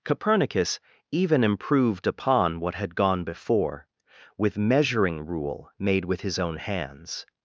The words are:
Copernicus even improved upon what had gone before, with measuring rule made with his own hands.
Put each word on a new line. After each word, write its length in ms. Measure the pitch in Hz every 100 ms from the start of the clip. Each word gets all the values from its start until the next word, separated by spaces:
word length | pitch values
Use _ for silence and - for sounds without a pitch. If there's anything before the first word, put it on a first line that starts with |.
Copernicus 760 | - - 214 214 143 98 87 - _ _ _
even 320 | 160 180 147
improved 640 | 110 101 - 143 123 95 104
upon 520 | - - 127 85 82
what 160 | 87 90
had 200 | 98 87
gone 280 | 98 92
before, 640 | 85 82 - 113 78 73 _ _ _ - - -
with 200 | 104 104
measuring 680 | 107 131 143 117 92 80 76
rule 460 | 85 71 64 76 _
made 260 | 98 95
with 180 | 87 92
his 160 | 98 87
own 180 | 87 80
hands. 720 | - 95 69 69 85 - - _